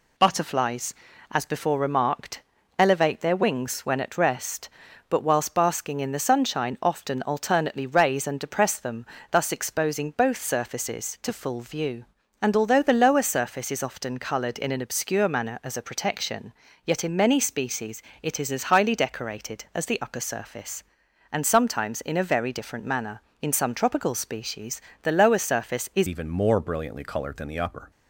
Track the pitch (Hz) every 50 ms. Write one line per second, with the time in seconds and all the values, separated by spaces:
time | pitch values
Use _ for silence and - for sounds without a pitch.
0 | _ _ _ _ 190 190 - - 165 - - 131 127 120 120 120 - - - _
1 | - - - - - _ - 156 - _ 151 - - 156 147 139 139 139 143 135
2 | 123 123 - - - - - - _ _ _ _ _ _ _ - 190 190 190 165
3 | 165 156 135 - - 165 180 185 190 175 143 127 127 127 - - - - 131 135
4 | 127 - - - 175 143 127 127 - - - - - - _ - - - - -
5 | _ _ - - 139 156 151 151 151 - _ 175 170 175 170 - - - 143 143
6 | 139 135 135 143 - - 254 277 269 - - 139 123 123 131 - - 175 165 -
7 | - - 135 131 - 139 147 143 - - 185 170 156 143 - 139 135 127 139 175
8 | 170 139 131 139 - 143 143 139 - - - - 208 196 - - - 123 117 113
9 | 120 - - - - _ - 175 - - 160 - - - _ 160 156 156 147 -
10 | 147 151 - - 247 269 240 - - - 139 120 120 - - 120 - - 113 120
11 | - - - _ - - 233 - - 139 123 120 120 - - 151 156 139 120 117
12 | 123 _ _ _ _ _ _ _ - 214 202 220 220 208 254 277 285 - 254 233
13 | 240 262 285 285 247 - - 131 120 - - 131 123 - 139 - 139 123 - -
14 | - 127 127 127 - - 147 131 123 120 120 - - 135 135 131 127 - - -
15 | - - 185 202 208 185 147 123 113 113 117 - - 131 - 123 - - - -
16 | - 202 - - - - 113 107 - - _ _ _ - - _ _ - 165 -
17 | - 165 170 185 202 233 277 277 - - _ 147 131 120 - - 113 110 110 -
18 | _ - - - - 156 - - 143 131 135 131 - - 185 190 208 220 233 -
19 | 139 117 - - 123 113 107 107 - - 110 - - _ _ - - - 233 -
20 | 120 - - 123 - - 117 110 110 - - 110 107 - - - _ _ _ _
21 | _ _ _ _ _ _ - 151 147 - - 233 247 226 - - 107 107 113 -
22 | - - 156 175 185 170 151 120 117 127 123 - 110 - - 117 117 120 135 127
23 | 113 107 107 - _ _ _ _ - 151 143 - 139 123 120 - 226 247 - 285
24 | - 165 123 - - _ - 110 110 - - 107 107 117 - - - - - _
25 | _ 160 160 175 202 226 233 190 - - 135 117 113 - 127 123 - - _ 190
26 | 190 95 85 82 82 78 82 92 101 107 113 98 76 87 82 80 80 69 50 71
27 | 69 - - 78 67 71 - - 76 73 78 82 87 - - - - - _ _
28 | _